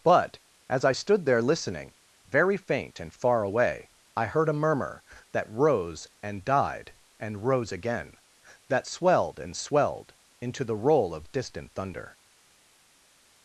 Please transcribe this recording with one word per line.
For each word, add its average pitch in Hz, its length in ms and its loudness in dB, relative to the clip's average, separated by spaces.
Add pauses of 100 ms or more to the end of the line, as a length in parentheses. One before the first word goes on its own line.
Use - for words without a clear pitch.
But, 160 360 4 (280)
as 131 160 0
I 135 100 4
stood 196 340 2
there 123 180 4
listening, 101 520 -2 (300)
very 180 320 2
faint 107 440 -6
and 80 120 -12
far 120 300 2
away, 98 480 0 (240)
I 113 120 0
heard 156 220 0
a 151 40 0
murmur 147 500 -2 (300)
that 98 180 -2
rose 107 560 0 (160)
and 104 220 -10
died 127 500 -2 (240)
and 107 260 -8
rose 123 280 0
again, 92 420 -6 (540)
that 127 180 0
swelled 123 560 0
and 85 160 -10
swelled 92 580 -2 (280)
into 123 240 -6
the 110 100 -2
roll 110 380 2
of 78 180 -12
distant 85 420 -8
thunder. - 440 -10 (1300)